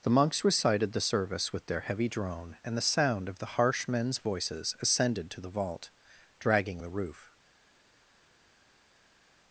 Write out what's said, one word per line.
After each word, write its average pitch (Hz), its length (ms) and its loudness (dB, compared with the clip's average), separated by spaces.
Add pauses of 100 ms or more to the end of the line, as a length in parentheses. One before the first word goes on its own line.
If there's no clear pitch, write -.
The - 60 2
monks 139 340 4
recited 107 500 4
the 104 80 -2
service 95 520 -2
with 92 140 -6
their 85 140 -2
heavy 110 280 -2
drone, 87 540 -6
and 117 120 -6
the 117 140 0
sound 113 400 0
of 92 80 -10
the - 160 -10
harsh 120 340 2
men's 123 300 -2
voices - 640 -4
ascended 110 500 2
to - 100 -12
the 92 80 -10
vault, 95 420 -6 (480)
dragging 101 440 2
the 87 80 -8
roof. 90 420 -6 (2250)